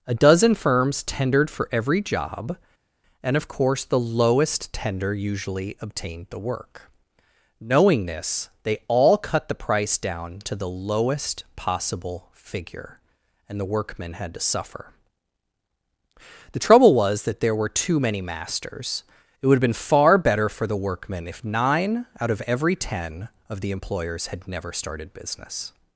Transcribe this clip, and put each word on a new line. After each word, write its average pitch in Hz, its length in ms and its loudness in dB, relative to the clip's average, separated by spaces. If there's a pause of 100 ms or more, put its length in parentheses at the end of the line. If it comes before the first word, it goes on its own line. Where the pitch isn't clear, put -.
A 123 80 0
dozen 170 400 6
firms 131 480 2
tendered 135 480 2
for - 200 -6
every 131 300 0
'job', 104 560 -6 (640)
and 131 120 0
of 151 140 -2
course 135 340 0
the 131 160 2
lowest 120 720 2
tender 98 420 -2
usually 98 680 -4
obtained 87 480 -10
the 104 100 -10
work. - 520 -10 (680)
Knowing 131 460 4
this, - 440 -6 (140)
they 107 240 -2
all 139 300 6
cut - 320 -2
the 143 60 -2
price 104 420 -2
down 87 460 -8
to - 120 -6
the 101 140 -6
lowest 107 760 -4 (100)
possible 90 760 -6
figure - 680 -12 (500)
and 101 100 -6
the 98 60 -2
workmen 95 480 -4
had 87 200 -10
to - 80 -10
suffer. - 520 -6 (1600)
The - 80 -6
trouble 226 340 8
was 104 300 2
that 110 160 -4
there 113 160 0
were 107 140 -2
too - 320 0
many 107 200 -2
'masters'. - 840 -8 (380)
It 135 60 0
would 135 100 8
have 123 100 2
been 117 60 2
far 151 440 6
better 107 320 2
for - 180 -6
the 107 80 -2
workmen 92 520 -6
if - 180 -12
nine 156 640 0 (120)
out 117 120 -2
of 101 160 -2
every 143 280 0
ten 85 540 -6 (200)
of 98 120 -6
the 98 100 -4
employers 87 560 -6
had - 200 -10
never 87 260 -8
started 78 400 -8
business. - 600 -12 (240)